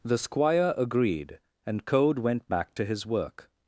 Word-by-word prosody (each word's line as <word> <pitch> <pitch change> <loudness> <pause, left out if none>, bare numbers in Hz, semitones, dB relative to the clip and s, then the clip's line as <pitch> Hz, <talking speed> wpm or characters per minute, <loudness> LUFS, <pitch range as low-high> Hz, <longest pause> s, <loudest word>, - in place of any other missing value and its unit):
The 120 0 +1
squire 155 +9 +2
agreed 120 - -1 0.3
and 105 -1 -5
Code 140 +2 +4
went 120 0 -2
back 85 +2 -3
to 110 - -2
his 105 0 -4
work. 115 +1 -5
120 Hz, 165 wpm, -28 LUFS, 110-135 Hz, 0.3 s, Code